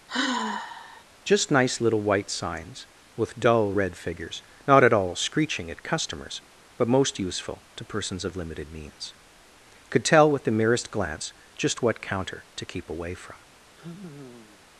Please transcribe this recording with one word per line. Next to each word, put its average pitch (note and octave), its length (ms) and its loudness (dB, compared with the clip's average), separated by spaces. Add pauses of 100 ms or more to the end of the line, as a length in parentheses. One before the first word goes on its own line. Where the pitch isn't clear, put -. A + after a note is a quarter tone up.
(1200)
Just - 260 2
nice C3 300 4
little A2 200 4
white G2+ 300 2
signs, E2+ 560 -8 (280)
with - 240 -4
dull A#2 340 4
red F#2+ 260 0
figures, E2+ 440 -10 (280)
not C3+ 160 10
at A#2+ 80 8
all F#2 240 2
"screeching" - 520 -2
at E2 140 -12
customers, - 580 -6 (360)
but B2 100 2
most C3 320 2
useful - 460 -6 (100)
to - 100 -14
persons F#2+ 400 -6
of F2 120 -6
limited D#2+ 340 -8
means. D#2 440 -14 (760)
could B2+ 140 2
tell D#3 260 8
with C#3 140 0
the C3 60 0
merest A2+ 400 2
glance F2 420 -4 (240)
just - 260 -2
what A2+ 200 2
counter - 420 -6 (100)
to - 120 -10
keep - 220 -10
away E2+ 260 -6
from. - 240 -16 (1400)